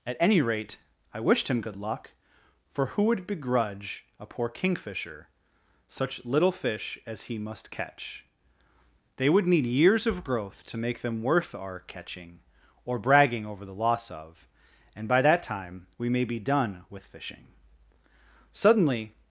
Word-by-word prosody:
At 125 0 -5
any 175 +1 +6
rate, 115 -4 -3 0.4
I - - -7
wished - - +3
him 120 -3 0
good 105 -3 -9
luck, 105 +2 -6 0.6
for 135 -1 -1
who 205 - 0
would 210 -5 +1
begrudge 120 - -3
a - - -12
poor 120 0 -4
kingfisher 165 - -4 0.6
such 135 0 -5
little 150 +9 +3
fish 180 -12 -4
as 110 -2 -9
he 120 - -7
must 110 0 -9
catch! - - -9 0.9
They 130 +2 +3
would 190 +4 +5
need 175 -6 +4
years 180 - +5
of 185 -5 -1
growth 115 -8 -4
to - - -9
make 120 +1 -3
them 115 -2 -4
worth 160 +8 +2
our 95 -2 -9
catching 90 -1 -13 0.5
or 125 0 -2
bragging 125 -1 +5
over 100 -1 -10
the 95 -1 -13
loss 115 +2 0
of, 80 +1 -15 0.5
and 110 +2 -9
by 125 +3 +4
that 160 +5 +5
time 95 -3 -9
we 120 - -4
may 125 +1 +2
be 120 -1 -4
done 115 -7 -1
with 100 -1 -15
fishing. - - -13 1.0
Suddenly 145 - +4
120 Hz, 160 wpm, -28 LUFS, 105-145 Hz, 1.0 s, any